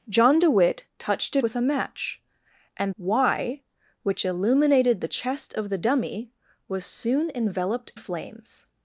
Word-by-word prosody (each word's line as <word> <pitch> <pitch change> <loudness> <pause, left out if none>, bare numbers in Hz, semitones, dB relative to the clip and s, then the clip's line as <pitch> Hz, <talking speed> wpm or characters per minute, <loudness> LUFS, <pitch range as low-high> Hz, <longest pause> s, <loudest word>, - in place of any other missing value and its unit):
John 245 +9 +6
DeWitt - - +3
touched - - -1
it 275 -3 +3
with 230 0 -1
a 245 - -1
match, 270 +2 -2 0.6
and 200 -1 -2
"Y" 245 +6 0 0.4
which 195 -3 0
illuminated 250 +5 +3
the 160 - -5
chest 265 +4 -1
of 210 -2 -4
the 195 - -1
dummy 235 0 -1 0.4
was 190 -2 -4
soon 280 +11 +2
enveloped 220 0 -3
flames. - - -6
240 Hz, 135 wpm, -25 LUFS, 200-275 Hz, 0.6 s, John